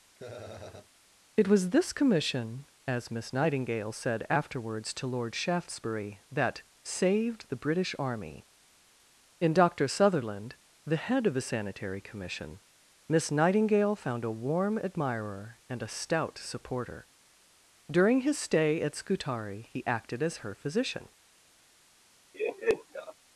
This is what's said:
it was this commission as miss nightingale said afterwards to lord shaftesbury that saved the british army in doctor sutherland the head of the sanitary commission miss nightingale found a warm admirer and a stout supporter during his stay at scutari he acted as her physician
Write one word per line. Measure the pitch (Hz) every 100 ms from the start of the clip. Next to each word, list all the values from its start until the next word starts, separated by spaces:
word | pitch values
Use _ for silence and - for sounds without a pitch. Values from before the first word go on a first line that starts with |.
| _ _ 123 113 104 113 104 113 - _ _ _ _
it | - 190
was | 202 180
this | 269 381
commission | - 285 175 - 131 113 123 139 _ -
as | 123 -
miss | 117 -
nightingale | 127 160 139 120 113 107
said | - 127 113 -
afterwards | 151 - 135 113 110 110
to | - 131
lord | 123 117
shaftesbury | - - 175 - - 113 110 104 104 _
that | 127 117 - - _
saved | - - 185 208 233 220 -
the | 131
british | 143 170 180 -
army | 135 113 80 71 - _ _ _ _ _ _ _ _ _
in | 165
doctor | 160 175 - 139
sutherland | - 202 175 113 101 113 - _ _
the | - 160
head | - 262 214
of |
the | 127
sanitary | - 117 104 - 101 98
commission | - 104 90 - 76 78 _ _ _ _ -
miss | 160 -
nightingale | 147 170 208 220 208 208 208
found | 139 120 117
a | 113
warm | 123 165 202 220
admirer | 190 170 139 117 107 98 107 - _
and | 123
a | 113
stout | - - 165 131 -
supporter | - 127 - 127 110 76 - _ _ _ _ _ _ _ -
during | 156 196 254
his | 262 294
stay | - 160 156 156
at | 151
scutari | - - 190 143 117 107 101 120
he | 131 -
acted | 117 - 120
as | 160 -
her | 107
physician | 98 143 180 254 - - _ _ _ _ _ _ _ _ _ _ _ _ 381 427 - 453 - - - - - _